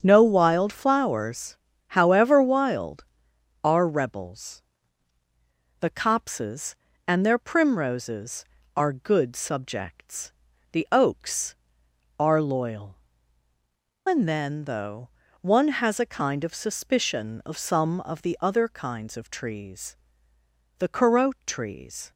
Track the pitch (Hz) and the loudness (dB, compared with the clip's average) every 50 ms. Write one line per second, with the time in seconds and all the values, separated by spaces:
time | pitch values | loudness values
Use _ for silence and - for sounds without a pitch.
0 | - 190 202 214 233 226 202 185 170 165 165 175 196 208 - - - 269 269 277 | 8 8 8 10 8 8 6 6 6 6 4 2 0 -2 -4 -2 0 2 2 2
1 | 269 202 123 107 107 113 120 - - - - _ _ _ _ _ _ _ - 185 | 2 0 -2 -2 -4 -6 -8 -10 -14 -16 -16 _ _ _ _ _ _ _ 2 4
2 | 175 175 185 196 233 254 294 277 262 254 262 269 277 262 190 113 85 78 73 - | 6 6 6 6 6 6 6 6 6 4 2 0 0 0 -2 -4 -4 -8 -10 -14
3 | _ _ _ _ _ _ _ _ _ _ _ _ - 151 160 170 180 165 147 147 | _ _ _ _ _ _ _ _ _ _ _ _ 0 2 2 2 2 0 0 -2
4 | 135 120 - 101 92 90 78 - - - - - _ _ _ _ _ _ _ _ | -4 -4 -6 -10 -12 -12 -14 -16 -18 -18 -18 -20 _ _ _ _ _ _ _ _
5 | _ _ _ _ _ _ _ _ _ _ _ _ _ _ _ _ - 165 _ - | _ _ _ _ _ _ _ _ _ _ _ _ _ _ _ _ -6 -4 _ -2
6 | - 226 220 233 _ - - - 117 104 110 147 - - - _ _ _ _ _ | 0 0 0 0 _ -8 -8 -6 -6 -8 -8 -10 -12 -14 -14 _ _ _ _ _
7 | _ - 180 180 190 220 233 240 _ - - 339 320 294 247 180 147 127 123 123 | _ -2 0 2 4 2 2 0 _ -2 2 2 2 4 2 0 0 -2 -2 -4
8 | - - 113 104 101 117 - - - _ _ _ _ _ _ 147 147 147 139 127 | -6 -6 -8 -8 -8 -10 -12 -14 -16 _ _ _ _ _ _ 0 0 0 -2 -6
9 | _ - 208 180 135 120 120 - - - 156 135 131 - - 104 95 90 _ - | _ 2 2 2 2 0 -4 -10 -6 -6 -6 -6 -6 -8 -8 -8 -8 -8 _ -20
10 | _ _ - - - - _ _ _ _ _ _ _ _ - 165 185 _ - 262 | _ _ -14 -14 -14 -16 _ _ _ _ _ _ _ _ -4 -4 -2 _ 4 4
11 | 262 139 - _ - - - - - - - _ _ _ _ _ _ _ _ _ | 4 2 0 _ -10 -8 -6 -6 -8 -8 -12 _ _ _ _ _ _ _ _ _
12 | _ _ _ - 147 156 156 156 156 143 135 127 123 117 110 104 101 101 95 _ | _ _ _ -2 2 2 2 2 2 0 -2 -4 -4 -6 -8 -10 -14 -18 -20 _
13 | _ _ _ _ _ _ _ _ _ _ _ _ _ _ _ _ _ _ _ _ | _ _ _ _ _ _ _ _ _ _ _ _ _ _ _ _ _ _ _ _
14 | _ 381 370 302 202 160 156 156 147 143 147 151 147 143 123 107 101 104 104 113 | _ 0 0 2 2 0 0 -2 -2 -4 -6 -8 -8 -6 -6 -6 -6 -8 -10 -12
15 | 123 _ _ _ _ _ _ _ - 180 208 247 285 302 262 - 240 220 208 - | -16 _ _ _ _ _ _ _ 0 2 4 4 4 2 0 0 -2 -2 0 -2
16 | 240 _ - - 151 139 143 143 156 165 - - - 147 - - - _ 262 247 | -4 _ -4 -4 -2 -2 -2 -4 -6 -6 -8 -6 -8 -8 -8 -8 -4 _ -2 0
17 | - - - 123 107 107 113 110 - - 160 - - - 185 160 156 160 170 185 | 0 -2 -4 -6 -8 -8 -12 -12 -12 -12 -12 -10 -4 0 0 2 2 0 -2 -4
18 | - - 165 - - 175 165 - - 190 196 233 233 226 _ - - 127 120 110 | -6 -8 -10 -6 -4 -6 -4 -2 -2 0 0 0 -2 -2 _ -8 -8 -8 -6 -8
19 | 107 110 - 117 110 _ - - - 117 107 104 101 95 92 - - - - _ | -10 -10 -12 -14 -12 _ -12 -10 -8 -8 -8 -8 -12 -14 -16 -14 -16 -16 -16 _
20 | _ _ _ _ _ _ _ _ _ _ _ _ _ _ _ _ 185 180 - - | _ _ _ _ _ _ _ _ _ _ _ _ _ _ _ _ -6 -6 0 2
21 | 254 233 233 240 262 269 262 _ _ - - - 117 104 - - 65 62 - - | 2 4 4 4 2 0 -2 _ _ -12 -8 -8 -8 -8 -10 -12 -16 -16 -16 -18
22 | - - _ | -18 -18 _